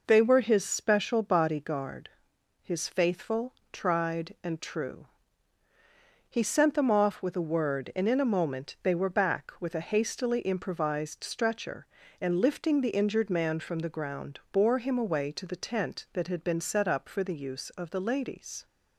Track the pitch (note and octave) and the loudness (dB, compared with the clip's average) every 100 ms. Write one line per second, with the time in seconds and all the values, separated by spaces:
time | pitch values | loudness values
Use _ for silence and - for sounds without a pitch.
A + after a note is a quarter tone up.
0 | - A3 A3+ B3+ A#3 G#3 - - - G#3 | 8 6 8 6 6 2 2 -4 2 2
1 | - A#3 G#3+ F3 D#3+ D3+ - C#3+ C3+ C3+ | 2 -2 4 2 4 0 -2 -4 -4 -10
2 | - _ _ _ _ _ - E3 - - | -16 _ _ _ _ _ -6 -4 -2 2
3 | F3 F3 - A3+ B3 _ _ - F#3 E3+ | 2 0 -4 -4 -4 _ _ -4 0 0
4 | E3 E3 E3 - F3 E3 - E3 C3+ C#3+ | 0 -4 -6 -8 -6 -6 -6 -6 -6 -8
5 | C#3 _ _ _ _ _ _ _ _ _ | -20 _ _ _ _ _ _ _ _ _
6 | _ _ _ A#3+ A3 - D4+ D4 C4 G#3 | _ _ _ -2 0 2 4 4 4 4
7 | G#3 - F#3 F3+ D#3+ E3 D3+ C#3 B2+ - | 4 0 -4 -4 -2 0 0 -2 -4 -2
8 | G3 C4 C4 G3 D#3+ C3 C3+ - F#3+ F3 | 0 2 2 2 0 -2 -8 -4 0 0
9 | F#3+ G3+ F#3 C3 - - E3+ D#3+ - G#3 | 0 2 2 0 -6 -8 -6 -6 0 0
10 | A3+ - A#3+ A#3+ F#3+ F#3 F#3+ E3+ D3+ D3 | 0 -2 -2 0 -2 -2 -4 -2 -2 -2
11 | D3+ - - - A3+ A3+ - - - _ | -6 -10 -12 -2 -2 -2 -10 -12 -16 _
12 | - _ F3+ F3 B3+ - D#4+ D4 B3 G3 | -20 _ 0 4 2 2 0 2 2 2
13 | G#3 A3 G#3+ F3 D#3+ D#3+ - E3 D#3+ D#3 | 2 0 0 0 0 -2 -4 -4 -4 -4
14 | C#3+ C#3 C#3 C#3 _ G3 A3 B3 B3 B3 | -6 -6 -10 -14 _ 2 4 2 0 -2
15 | A3 D3+ C#3+ - E3+ F3+ - A#3 D3 - | 0 0 -2 -6 -8 -8 -4 -2 -2 -6
16 | - F#3 E3 F3 F3+ E3 - G#3 G3+ C#3 | -8 -6 -4 -2 0 -2 0 0 0 0
17 | - - F#3+ D#3 C3+ C3 - - E3+ F#3+ | -2 -4 -4 -4 -6 -8 -10 -10 -6 -4
18 | G3 C#4 B3+ - - - - _ _ | -2 -2 -4 -10 -14 -16 -16 _ _